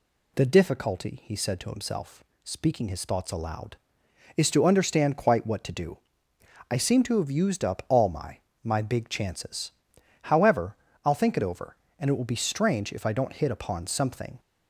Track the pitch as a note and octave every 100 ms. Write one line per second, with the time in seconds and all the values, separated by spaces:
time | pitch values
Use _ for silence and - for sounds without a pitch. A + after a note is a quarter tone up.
0 | _ _ _ - C3+ F#3+ F#3 C#3 A2 F#2
1 | A2+ A#2 - G#2 - F#2 - - - -
2 | - - _ _ - - D#3+ - G#2+ F2+
3 | - F#2+ - F2 D#2+ D#2+ - - _ _
4 | _ _ - - D3 D3+ E3 G3 F3 D#3+
5 | C#3+ C3+ - A#2 A2+ G#2 - F2+ E2 -
6 | _ _ _ _ _ - - - - B3+
7 | A#3+ A3+ D3 C#3 G3 F3+ G2 F#2+ - B2+
8 | G#2 D2+ E2+ - _ _ A#2 G#2+ G#2+ A#2+
9 | A2+ - G2 E2+ - - - _ _ _
10 | _ _ - D#3 G#3+ D#3+ F2 - _ _
11 | D3 D3 A3+ D#3 G2 F2 - _ _ _
12 | C#3 C3+ B2 A#2+ - - A3 A#2 G2+ -
13 | A2+ G#2+ C3 - D3 A#2 - F2+ F2 -
14 | C3 - - B2+ _ _